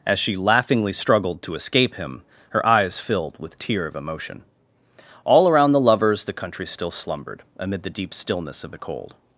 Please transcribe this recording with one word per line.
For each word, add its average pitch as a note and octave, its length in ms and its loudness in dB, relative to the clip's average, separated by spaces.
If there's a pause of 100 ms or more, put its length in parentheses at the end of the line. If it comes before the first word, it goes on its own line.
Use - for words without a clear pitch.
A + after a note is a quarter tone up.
As G2+ 140 0
she G#2 160 -2
laughingly G#2+ 580 2
struggled F#2 500 0
to E2+ 120 -8
escape B2+ 400 0
him, C2+ 280 -10 (280)
her - 140 0
eyes G#2+ 340 2
filled F2 400 -4
with D#2 200 -12
tear F#2+ 280 -4
of D2 100 -10
emotion. D2 460 -10 (840)
All E3+ 240 8
around C#3+ 240 6
the C#3+ 80 4
lovers A2 440 4
the G2+ 80 -6
country F2+ 320 -8
still F2 260 -6
slumbered - 520 -8 (160)
amid F#2+ 240 -4
the F#2+ 80 -6
deep F#2 260 -6
stillness F2 480 -6
of D#2+ 100 -12
the - 80 -14
cold. B1 380 -12 (220)